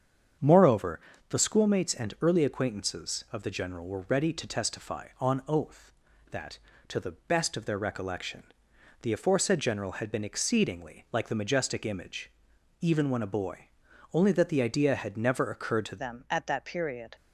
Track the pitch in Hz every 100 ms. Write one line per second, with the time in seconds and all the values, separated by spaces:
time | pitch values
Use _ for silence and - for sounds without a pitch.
0 | _ _ _ _ 139 180 170 104 90 80
1 | - - _ 135 - 214 214 196 170 -
2 | 110 - 160 180 143 - 131 101 - 85
3 | 80 - - 110 104 98 90 90 87 98
4 | 92 131 160 - 113 - 113 - - 78
5 | - - 131 135 - 156 107 - - _
6 | _ _ - 98 76 - - - _ 110
7 | 95 82 _ 170 160 - 107 104 101 -
8 | 92 90 - - - _ _ _ - _
9 | 120 107 180 185 - 175 123 104 98 -
10 | 110 110 104 - - 233 156 87 82 -
11 | _ 117 - 113 104 135 - 113 113 95
12 | - - - _ _ _ _ _ 170 156
13 | 143 123 104 107 92 - - _ _ -
14 | - 151 196 175 175 143 117 139 143 117
15 | 107 104 120 127 117 - - 113 104 98
16 | 127 120 - - - 139 - 180 160 120
17 | 113 - _